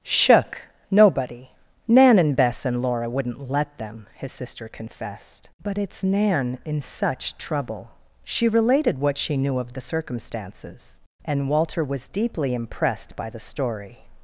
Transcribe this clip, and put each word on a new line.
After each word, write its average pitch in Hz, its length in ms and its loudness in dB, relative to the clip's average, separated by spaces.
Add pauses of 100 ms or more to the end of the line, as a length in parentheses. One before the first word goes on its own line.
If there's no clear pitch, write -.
"Shook! - 600 4 (260)
Nobody. 131 600 4 (360)
Nan 247 320 8
and 151 160 4
Bess 123 300 2
and 123 160 0
Laura 120 280 0
wouldn't 123 420 -4
let 147 260 -2
them," 110 380 -12
his - 160 -8
sister - 360 -10
confessed. - 840 -12 (120)
"But 202 160 -4
it's 202 260 -6
Nan 185 640 0
in 151 160 -2
such - 560 -4
trouble!" 117 540 -6 (320)
She - 240 0
related 226 520 2
what 143 180 0
she 147 200 -2
knew 135 220 0
of 123 140 -8
the 127 80 -8
circumstances, - 1160 -8 (260)
and 139 240 -2
Walter 156 340 0
was 135 240 -4
deeply 165 460 -2
impressed 117 640 -4
by 113 140 -6
the 113 100 -12
story. 113 680 -6 (180)